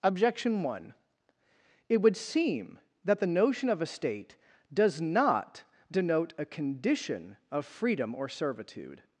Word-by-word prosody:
Objection 220 +2 +2
one: - - -6 0.9
It 225 -1 +4
would 220 -2 +6
seem 310 +9 -1 0.2
that 205 0 +3
the 200 - +1
notion 240 +9 +3
of 205 -7 +1
a - - 0
state 105 -8 -6 0.4
does 205 -5 +4
not 165 - +2 0.3
denote 170 -3 +1
a 150 - -3
condition 140 - -3
of 145 0 -3
freedom 220 - -1
or 135 +1 -5
servitude. 135 -5 -7
190 Hz, 130 wpm, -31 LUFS, 145-225 Hz, 0.9 s, would